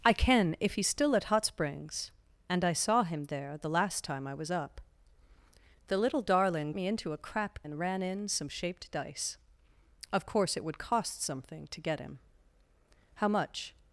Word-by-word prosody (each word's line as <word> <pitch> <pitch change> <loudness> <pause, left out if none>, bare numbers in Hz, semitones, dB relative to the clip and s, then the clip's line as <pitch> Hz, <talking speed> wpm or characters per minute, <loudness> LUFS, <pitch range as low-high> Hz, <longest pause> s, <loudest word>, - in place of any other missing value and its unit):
"I 230 - +9
can 210 -8 +5
if 205 - +1
he's 200 -4 +3
still 290 0 +4
at 205 - +3
Hot 215 0 +4
Springs, 150 -1 -3 0.4
and 180 0 +1
I 175 - +5
saw 225 +9 +5
him 160 -4 -4
there 145 +1 -6
the 155 0 -6
last 175 +3 +2
time 135 -2 -5
I 135 - -6
was 155 +3 -7
up. 170 -6 -3 1.1
The 195 - +1
little 255 +6 +2
darling 185 -6 +3
me 185 -1 -3
into 195 -5 -2
a 150 - -6
crap 210 -2 -5
and 150 -1 -10
ran 185 +2 -1
in 190 +3 -3
some 150 -6 +1
shaped 175 +5 -6
dice. - - -4 0.8
Of - - +1
course, 200 -7 +2
it - - -5
would 160 -1 -6
cost 230 -4 -1
something 150 +2 -5
to 170 - -10
get 155 -2 -2
him." 135 - -13 1.0
"How 210 - +2
much?" 205 0 -1
180 Hz, 185 wpm, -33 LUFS, 155-205 Hz, 1.1 s, I